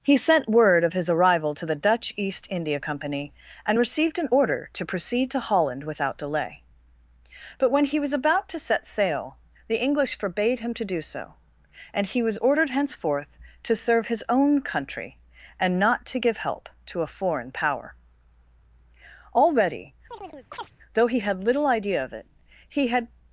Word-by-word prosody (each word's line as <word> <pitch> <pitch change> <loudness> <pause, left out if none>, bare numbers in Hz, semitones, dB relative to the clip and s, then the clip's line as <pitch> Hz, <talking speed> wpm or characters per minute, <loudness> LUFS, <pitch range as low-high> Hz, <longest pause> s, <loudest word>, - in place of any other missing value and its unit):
He 280 0 +6
sent 310 0 +6
word 210 -7 +6
of 170 0 +1
his 180 -1 0
arrival 170 -3 +4
to 160 +3 -8
the 160 -1 -1
Dutch 215 +10 +1
East 195 -2 -3
India 160 -6 -3
Company 145 0 -6 0.3
and 215 +2 +3
received 310 +8 +2
an 310 -7 -2
order 280 - +2
to - - -4
proceed 245 +8 0
to 270 - -1
Holland 160 - 0
without 150 -2 -4
delay 145 - -5 1.0
but 260 -2 +3
when 285 +1 +3
he 295 +2 0
was 290 0 -2
about 320 +8 +2
to 330 -3 -3
set - - 0
sail - - -2 0.3
the 225 +1 -1
English 280 0 +1
forbade 210 +5 -1
him 235 +1 -5
to 230 0 -5
do 180 -6 -4
so - - -7 0.6
and 200 0 -1
he 240 +5 -1
was 225 -2 -1
ordered 285 +6 +3
henceforth 160 - -2 0.2
to 230 - +2
serve 230 0 +3
his 230 -2 -3
own 280 +3 +4
country 135 - -6 0.4
and 180 0 +1
not 225 +4 +2
to 255 -2 -3
give 235 -3 +1
help - - -6 0.2
to 170 - -5
a 155 - -5
foreign 160 -10 -4
power. - - -3 1.4
Already, 330 - +2 1.0
though 230 +2 +4
he 245 0 -1
had 200 -2 -3
little 260 +7 +2
idea 215 - 0
of - - -16
it, - - -13 0.4
he 280 -4 0
had 245 -1 0
225 Hz, 170 wpm, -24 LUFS, 170-265 Hz, 1.4 s, He